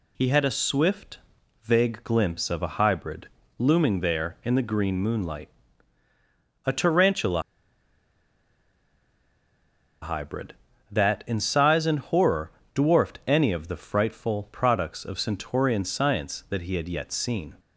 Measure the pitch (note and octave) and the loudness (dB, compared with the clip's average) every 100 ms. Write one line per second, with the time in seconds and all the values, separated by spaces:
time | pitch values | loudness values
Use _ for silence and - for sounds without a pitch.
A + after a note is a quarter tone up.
0 | _ _ B2+ D3 C#3 - - C#3 E3+ G3+ | _ _ 2 2 2 -2 -2 0 0 0
1 | - - _ _ _ _ A2 A#2 A#2+ A2+ | -12 -20 _ _ _ _ 0 2 2 -2
2 | - A2+ F#2+ E2+ - E2+ E2+ - G#2+ F2+ | 0 2 2 -2 -4 -4 -4 0 0 0
3 | D#2+ D#2 - _ _ - B2+ E3 D3 F#2+ | -4 -10 -14 _ _ -2 2 2 2 0
4 | E2+ D#2+ E2 - B2 B2+ A2 G#2+ G2 F#2 | 0 0 -4 -6 -2 -2 0 0 0 0
5 | G#2 A#2 E2+ D2+ - _ _ _ _ _ | -2 -2 -4 -6 -12 _ _ _ _ _
6 | _ _ _ _ _ _ - B2+ F3 D#3+ | _ _ _ _ _ _ -6 0 2 4
7 | F#3+ F#3+ G2 E2+ - _ _ _ _ _ | 2 2 0 -2 -4 _ _ _ _ _
8 | _ _ _ _ _ _ _ _ _ _ | _ _ _ _ _ _ _ _ _ _
9 | _ _ _ _ _ _ _ _ _ _ | _ _ _ _ _ _ _ _ _ _
10 | E2 D#2+ D2 E2 - - _ _ _ G#2 | -6 -6 -6 -10 -10 -18 _ _ _ 2
11 | G2+ G#2 - A2+ - D3 C#3+ D#3+ D#3 D3+ | 2 0 -4 -4 0 2 4 4 2 -2
12 | - F3 E3+ D#2+ D#2 _ _ - D3+ E3+ | 0 2 2 0 -4 _ _ 0 4 4
13 | G2 - - D3+ C3 E2+ E2+ F2 - G#2 | 2 -4 0 2 2 0 -4 -10 -2 0
14 | A2 - A#2 G#2 G2+ - B2+ A2+ D#2+ - | 0 -2 -4 -4 -6 0 2 2 -2 -6
15 | - F#2 - G2+ - B2+ C3+ A2 F#2+ - | -10 -6 -4 -6 -2 0 2 0 -2 -2
16 | C#3+ G#2+ D2 - - G2 E2+ F2+ E2 E2 | 0 0 -4 -12 -6 -6 -2 -4 -2 -6
17 | - - - A2+ D2 - _ | -6 -6 -4 -6 -8 -16 _